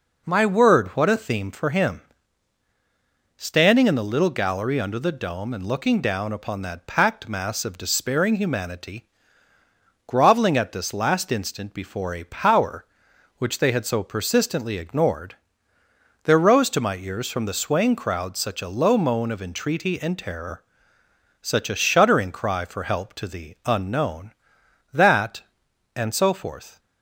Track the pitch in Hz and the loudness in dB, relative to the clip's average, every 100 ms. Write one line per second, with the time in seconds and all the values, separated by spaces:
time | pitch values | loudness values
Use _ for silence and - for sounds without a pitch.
0 | _ _ - 185 214 190 240 156 95 - | _ _ -2 0 2 4 6 6 4 0
1 | 165 220 - 113 98 - 151 170 151 80 | 2 0 -2 -4 -4 -4 -2 0 0 -2
2 | _ _ _ _ _ _ _ _ _ _ | _ _ _ _ _ _ _ _ _ _
3 | _ _ _ _ - 156 170 240 247 135 | _ _ _ _ -2 4 6 6 4 2
4 | 104 127 185 120 95 95 110 139 101 113 | 0 0 0 0 -2 -2 -2 -2 -2 -2
5 | 165 135 92 87 107 113 95 139 254 226 | -4 -6 -8 -6 -8 -8 -4 -2 0 0
6 | 117 95 107 104 - 101 95 85 - - | 0 -2 -4 -6 -6 -6 -6 -10 -4 2
7 | 202 220 - 98 95 110 110 90 92 - | 2 0 -8 -6 -4 -6 -8 -8 -6 -4
8 | - 139 196 208 196 117 90 90 - 104 | -2 0 0 0 -2 -4 -6 -10 -14 -16
9 | _ _ _ _ _ _ _ _ _ _ | _ _ _ _ _ _ _ _ _ _
10 | - 123 156 233 214 131 107 98 - 101 | -4 4 6 6 4 2 0 -6 -8 -2
11 | 117 180 - 113 95 - 101 101 92 104 | 0 -2 -2 -4 -4 -10 -12 -10 -10 -8
12 | 92 85 87 - 202 220 98 82 _ _ | -6 -8 -12 0 2 4 2 -6 _ _
13 | _ _ _ _ 120 - 139 120 - 113 | _ _ _ _ -6 0 0 0 -2 -4
14 | 98 110 - 247 226 160 117 98 82 143 | -4 -6 0 0 0 -4 -6 -8 -6 0
15 | 160 76 90 - _ _ _ _ _ _ | 0 0 -12 -18 _ _ _ _ _ _
16 | _ _ - 160 180 262 262 147 110 95 | _ _ 2 6 6 6 4 0 -2 -4
17 | 95 95 123 127 107 92 - 151 240 240 | -6 -6 -6 -4 -4 -4 0 2 2 0
18 | - 87 92 - - - 92 104 175 240 | -2 -4 -4 -6 -8 -8 -8 0 2 4
19 | 147 117 117 104 92 85 147 165 185 175 | 2 0 -2 -6 -8 -6 -4 -4 -4 -4
20 | 160 180 - 82 87 110 _ _ _ _ | -4 -6 -8 -10 -10 -12 _ _ _ _
21 | _ _ _ _ - 113 - 101 - 170 | _ _ _ _ -2 -2 -2 -2 2 6
22 | 214 175 95 - 110 92 87 - 92 92 | 6 4 0 -4 -4 -4 -4 -8 -4 -4
23 | - - 95 90 78 - - 107 92 127 | -4 -10 -10 -10 -14 -10 -2 -2 -2 -4
24 | 131 80 104 _ _ _ _ _ _ 135 | -4 -6 -16 _ _ _ _ _ _ 4
25 | 196 120 107 - _ _ _ _ _ - | 6 6 0 -10 _ _ _ _ _ -4
26 | 110 - 190 185 92 69 - _ _ _ | -4 2 0 0 -8 -12 -20 _ _ _